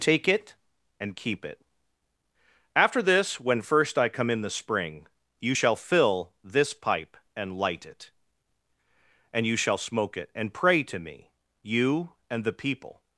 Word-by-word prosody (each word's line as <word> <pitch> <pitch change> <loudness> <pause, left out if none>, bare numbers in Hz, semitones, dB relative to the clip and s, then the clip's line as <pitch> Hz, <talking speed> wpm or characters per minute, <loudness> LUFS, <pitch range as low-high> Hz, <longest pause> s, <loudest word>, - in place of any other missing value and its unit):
Take 155 +3 +4
it 210 +2 +2 0.4
and - - -7
keep - - -5
it. - - -12 1.1
After 250 -3 +6
this, 190 -1 +4
when 125 -2 +1
first 150 +5 +3
I - - +4
come 120 -2 -1
in 115 -2 -1
the 100 - -5
spring 80 -4 -4 0.3
you 130 +3 0
shall 120 -3 +4
fill 95 - +2
this 140 +9 +1
pipe 145 - -3 0.2
and 95 -3 -7
light 95 -4 -2
it, - - -19 1.2
and 115 -1 +1
you 115 0 +1
shall - - +2
smoke 110 -4 -3
it - - -8
and 110 -2 -5
pray 180 -1 +5
to 95 - -8
me; 85 -2 -16 0.3
you 130 +10 0 0.2
and 115 -2 -4
the 110 - 0
people. 135 -1 -6
120 Hz, 160 wpm, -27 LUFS, 105-150 Hz, 1.2 s, After